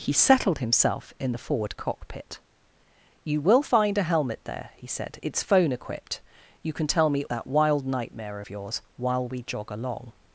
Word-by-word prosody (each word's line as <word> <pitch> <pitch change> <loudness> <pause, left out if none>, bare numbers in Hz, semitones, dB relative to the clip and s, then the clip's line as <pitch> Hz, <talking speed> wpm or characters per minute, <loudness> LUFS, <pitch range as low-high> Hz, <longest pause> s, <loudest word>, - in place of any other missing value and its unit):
He - - -1
settled 255 - +7
himself 120 -2 +2
in 130 -2 -2
the 120 - -4
forward 115 -4 -3
cockpit. - - -8 0.8
"You 150 0 -1
will 215 - +6
find 210 -7 +3
a 180 -4 0
helmet 150 -9 0
there," - - -9
he - - -16
said. - - -6
"It's - - -1
phone 185 -6 +4
equipped; 125 - -6 0.4
you 160 - -3
can 155 - -2
tell 155 0 +4
me 140 0 0
that 120 -1 -4
wild 150 0 +2
nightmare 115 -5 -5
of 100 - -11
yours 100 0 -6 0.2
while 125 0 -1
we 125 0 -7
jog 105 -3 -7
along." 120 +1 -7
130 Hz, 180 wpm, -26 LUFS, 120-160 Hz, 0.8 s, settled